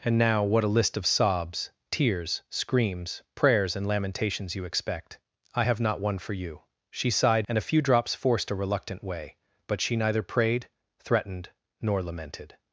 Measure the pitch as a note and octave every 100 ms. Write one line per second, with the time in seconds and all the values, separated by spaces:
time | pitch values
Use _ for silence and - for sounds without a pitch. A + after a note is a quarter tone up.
0 | A#2+ A#2 A#2 A2 G#2 A2+ G#2+ A2 G#2+ G#2
1 | F#2 - A2 F2+ E2+ - - _ _ -
2 | C3+ F#2 E2+ - _ - - B2+ A2 F2+
3 | E2+ - _ - C#3+ A2+ F#2+ G2 G2+ G#2
4 | G2 - G#2+ - F#2 F#2+ F2+ - - E2
5 | _ - _ _ _ - A2+ A2+ A2+ F2
6 | G#2 F#2+ - G2 F2 D2+ _ _ _ -
7 | B2+ - B2 A2+ G#2+ A2+ - D#3 C#3 A#2+
8 | - - C3 A2+ - G2 G2 G2 - G2
9 | G2 E2+ D2+ _ _ _ - G#2 - A#2
10 | A2 A2 - - A2+ B2 - _ _ _
11 | - A2+ G2 F#2 F2 _ _ _ G#2+ G2+
12 | F2 E2+ D#2 - D#2 - _